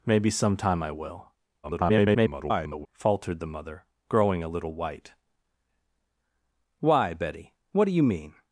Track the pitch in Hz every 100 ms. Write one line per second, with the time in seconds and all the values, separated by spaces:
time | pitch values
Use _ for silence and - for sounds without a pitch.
0 | - 107 107 - 107 98 101 87 78 76
1 | 78 85 - _ _ _ - 85 87 107
2 | 101 104 113 71 73 95 80 71 73 _
3 | 110 101 - 82 82 78 73 78 _ _
4 | _ 117 104 90 82 82 80 80 82 -
5 | - _ _ _ _ _ _ _ _ _
6 | _ _ _ _ _ _ _ _ 151 147
7 | 98 85 82 85 - _ _ 190 208 175
8 | 135 87 76 _ _